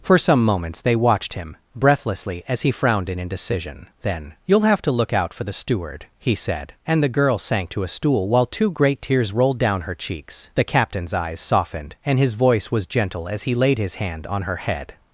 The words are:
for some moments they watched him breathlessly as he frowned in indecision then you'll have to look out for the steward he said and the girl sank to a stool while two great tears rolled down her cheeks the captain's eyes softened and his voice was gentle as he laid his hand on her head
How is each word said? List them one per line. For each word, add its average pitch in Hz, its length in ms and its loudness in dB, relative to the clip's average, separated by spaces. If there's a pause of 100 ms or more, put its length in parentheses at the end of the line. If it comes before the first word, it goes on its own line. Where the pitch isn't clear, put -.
for 185 160 6
some 139 260 4
moments 87 380 0
they 123 140 2
watched 113 380 2
him 82 240 -10 (180)
breathlessly 107 720 0
as 127 140 -2
he 143 100 2
frowned 107 360 0
in 90 120 -4
indecision 87 680 -4 (160)
then 80 320 -6 (140)
you'll 208 200 4
have 214 140 2
to 147 100 0
look 117 220 0
out 92 180 0
for - 120 -10
the 95 100 -4
steward 82 540 -4 (100)
he - 160 0
said 78 400 -4 (140)
and 160 160 2
the 131 140 0
girl 139 200 2
sank 98 320 -2
to 98 140 -2
a 87 40 -4
stool 113 420 0
while 123 160 4
two 220 240 0
great 143 320 0
tears 117 320 0
rolled 127 240 2
down 104 240 0
her 87 120 -6
cheeks - 600 -8
the 135 100 2
captain's 98 480 0
eyes 82 300 -4
softened 82 540 -2 (100)
and 139 120 2
his 131 140 2
voice 117 400 2
was 110 140 0
gentle 92 420 -2
as 104 140 -4
he 123 120 0
laid 127 240 4
his 98 180 -2
hand 82 300 -6
on 95 180 -4
her 90 120 -2
head 76 380 -6 (200)